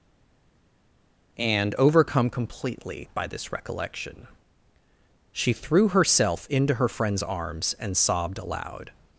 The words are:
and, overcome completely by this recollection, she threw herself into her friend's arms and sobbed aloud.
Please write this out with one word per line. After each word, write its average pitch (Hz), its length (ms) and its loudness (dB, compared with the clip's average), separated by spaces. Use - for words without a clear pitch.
and, 104 380 2
overcome 143 540 4
completely - 840 -6
by 90 140 -4
this - 240 -10
recollection, - 760 -8
she - 200 0
threw 196 360 4
herself 127 600 2
into 135 260 2
her 120 120 2
friend's 101 360 0
arms 82 560 -4
and 95 180 -4
sobbed 90 420 0
aloud. 85 520 -8